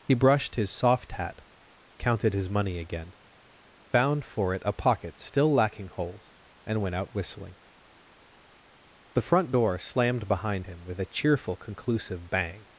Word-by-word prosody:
He 135 - +4
brushed 135 +2 +5
his 105 -5 0
soft 125 +5 +2
hat - - -6 0.6
counted 115 -3 +2
his 95 -2 -2
money 100 -3 -1
again 85 +1 -8 0.8
found 140 +4 +4
for 95 -6 -1
it 95 - -5
a - - +1
pocket - - 0
still 150 +2 +2
lacking 110 -6 +2
holes 90 0 -8 0.3
and 110 0 -1
went 95 -3 -2
out 95 +1 -4
whistling. - - -6 1.6
The - - +3
front 175 -4 +3
door 115 -8 +3
slammed 120 -3 0
behind 100 -1 -1
him 90 -2 -14
with 90 +1 -9
a 95 - -1
cheerful 145 -4 +1
conclusive 100 -4 -5
bang. 95 +3 -1
105 Hz, 150 wpm, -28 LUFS, 90-125 Hz, 1.6 s, brushed